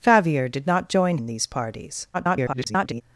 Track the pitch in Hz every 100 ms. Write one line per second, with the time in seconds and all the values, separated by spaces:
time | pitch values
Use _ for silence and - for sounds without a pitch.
0 | - 226 170 147 127 139 143 180 170 190
1 | 180 165 117 113 - 131 117 113 - -
2 | - 180 175 175 127 - - 190 190 117
3 | _